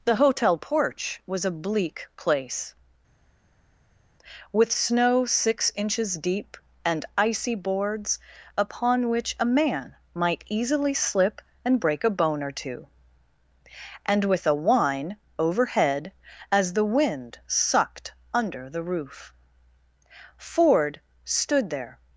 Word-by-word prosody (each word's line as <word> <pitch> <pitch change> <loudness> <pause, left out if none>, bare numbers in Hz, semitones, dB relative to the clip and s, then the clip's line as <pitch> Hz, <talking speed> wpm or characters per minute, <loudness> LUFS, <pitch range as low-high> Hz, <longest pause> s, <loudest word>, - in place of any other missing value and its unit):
The 235 - +3
hotel 255 -7 +4
porch 300 - -2
was 190 0 -3
a 190 - 0
bleak 180 +1 -3
place, 140 -6 -2 1.8
with 225 +2 +3
snow 245 +2 +3
six 225 -2 +3
inches 210 -1 -1
deep 180 +5 -4 0.3
and 165 -2 0
icy 225 +3 +2
boards 205 +1 -2 0.4
upon 240 +4 +1
which 235 0 -1
a - - +1
man 275 +4 +1 0.2
might 175 -1 0
easily 275 +6 0
slip 195 -6 +2 0.2
and 250 0 +3
break 155 +2 0
a 225 -2 +3
bone 155 -5 0
or 140 - -5
two, 130 -2 -9 1.2
and 200 0 +2
with 190 -4 +1
a 150 - +5
whine 150 - +1 0.2
overhead 165 - +1 0.4
as 195 -3 +3
the 215 +1 +2
wind 210 - -1
sucked - - +2 0.2
under 130 0 -2
the 165 +4 -6
roof. 155 - -7 1.0
Ford 215 - +3 0.2
stood 275 -9 +1
there 130 - -7
200 Hz, 115 wpm, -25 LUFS, 160-235 Hz, 1.8 s, a